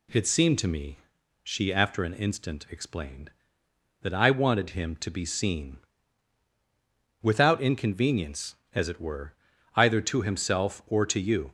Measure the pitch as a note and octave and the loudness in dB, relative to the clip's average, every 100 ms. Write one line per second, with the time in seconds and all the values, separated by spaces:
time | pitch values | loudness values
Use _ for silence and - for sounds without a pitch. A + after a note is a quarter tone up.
0 | _ A#2 G2+ - E3 C3+ F#2+ D#2 C#2+ C#2+ | _ -2 0 2 4 4 0 -2 -6 -14
1 | _ _ _ _ - - F#2+ F#2+ G#2 - | _ _ _ _ -12 -2 0 2 2 0
2 | E2+ F#2+ G#2 G2 - D2+ - E2+ - E2+ | -4 -2 -4 -2 -8 -10 -10 -14 -10 -8
3 | C#2+ C2+ - _ _ _ _ _ _ _ | -8 -12 -18 _ _ _ _ _ _ _
4 | F#2+ F#2 A#2+ C3+ C3+ G#2+ F2+ F#2 E2 D#2+ | -6 2 4 4 2 2 -2 -4 -4 -6
5 | - F2 E2+ - G#2 E2 C2+ C#2 _ _ | -8 -6 -6 -2 -2 -2 -6 -14 _ _
6 | _ _ _ _ _ _ _ _ _ _ | _ _ _ _ _ _ _ _ _ _
7 | _ _ A2 G#2+ D3 E3 C3+ C3 A2+ F#2+ | _ _ 0 4 4 4 2 0 -2 0
8 | C3+ B2 D2+ D2 - - _ - E2 E2+ | 2 2 -2 -8 -12 -14 _ -2 -2 -4
9 | E2 C#2+ D2 _ _ _ _ - A#2+ A2 | -8 -8 -10 _ _ _ _ 4 4 4
10 | - C3 G#2 F#2+ - F#2 G2+ - _ G#2+ | 0 -2 0 -2 0 0 0 -4 _ 0
11 | G#2 G#2 F#2+ G#2 C#2 | 0 0 0 -2 0